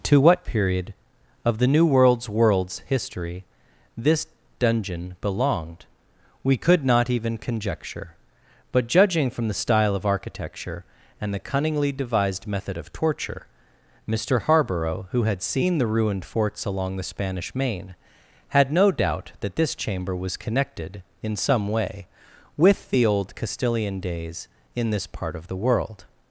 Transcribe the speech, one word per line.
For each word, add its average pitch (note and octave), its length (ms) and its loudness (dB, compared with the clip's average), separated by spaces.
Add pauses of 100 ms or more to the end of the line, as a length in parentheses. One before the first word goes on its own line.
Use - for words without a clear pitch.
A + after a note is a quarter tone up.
To C#3+ 160 4
what D#3+ 260 4
period F#2 480 -2 (520)
of A2 140 0
the B2 80 4
New D3+ 180 4
World's B2+ 420 4
World's G#2 600 2
history F2+ 580 -4 (500)
this D3+ 320 0 (300)
dungeon F#2 640 0
belonged G2 640 -2 (580)
we C3+ 140 4
could E3+ 260 4
not A#2+ 260 2
even A2+ 280 -2
conjecture; G2 800 -6 (560)
but, B2+ 160 2
judging E3+ 420 4
from A#2 180 -2
the G#2+ 60 0
style G#2+ 420 2
of F#2 80 -4
architecture F2+ 840 -4 (360)
and G#2 100 -4
the G2+ 140 -6
cunningly D3 460 0
devised A#2 560 -2
method G2 300 -4
of D#2+ 140 -10
torture, - 560 -4 (600)
Mister A2+ 320 0
Harborough, F#2+ 720 0
who B2 120 0
had G#2 200 0
seen F3 340 -2
the B2+ 100 2
ruined G#2+ 380 0
forts - 400 -2
along F#2+ 300 -2
the F#2+ 80 -4
Spanish F#2+ 500 -6
Main, G2 400 -4 (560)
had C#3 220 2
no F#3 200 4
doubt F2+ 500 -2
that G#2 140 -6
this D#3+ 200 0
chamber F#2 400 -4
was F2+ 200 -4
connected, G2 680 -6 (180)
in G#2+ 140 -4
some G#2 320 0
way, G#2 400 -4 (500)
with F#3+ 320 4
the B2 160 4
old G2+ 300 0
Castilian A2 640 -2
days E2+ 480 -6 (280)
in A#2 140 0
this G#2 160 -2
part E2 300 -8
of D#2+ 100 -10
the F#2+ 120 -6
world. G2+ 480 -2 (240)